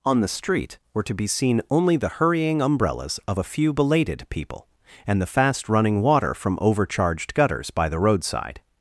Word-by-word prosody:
On 135 -3 +3
the 100 - 0
street - - -3 0.2
were - - -1
to - - -5
be 105 - -4
seen 120 +1 +1
only 165 +3 +3
the - - -2
hurrying 160 -2 +1
umbrellas 80 - -1
of 100 -1 -3
a 95 - 0
few 155 +8 -1
belated 150 +2 +1
people, - - -10 0.4
and 100 -1 +1
the 90 - 0
fast 130 +4 +1
running 110 -2 +2
water 145 0 +3
from 95 -2 -3
overcharged 100 -5 0
gutters - - +1
by 80 -1 -1
the 80 +1 -4
roadside. 100 -4 0
110 Hz, 185 wpm, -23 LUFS, 95-150 Hz, 0.4 s, On